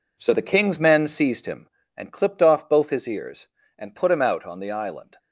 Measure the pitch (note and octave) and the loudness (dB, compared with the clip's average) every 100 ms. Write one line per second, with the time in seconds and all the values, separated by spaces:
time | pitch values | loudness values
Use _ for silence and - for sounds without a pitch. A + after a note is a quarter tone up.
0 | _ _ - A2 - G3 G#3 D3+ D#3+ D#3 | _ _ -2 -2 0 0 0 2 4 4
1 | D3+ - C#3+ A2+ - D2 _ _ _ - | 2 0 -2 -2 -8 -12 _ _ _ -18
2 | F#2+ - G3 G3 D#3+ D3+ - D3+ D3 C3 | -16 -4 -4 4 4 4 2 2 2 -4
3 | A#2+ G2+ B1+ C#2 - _ _ _ G#2 - | -4 -8 -8 -14 -20 _ _ _ -16 -4
4 | F3+ E3 B2 E2+ F#2 F2+ G2 G#2 G#2 D2 | 0 2 2 0 -6 -10 -8 -6 -8 -10
5 | - _ _ | -18 _ _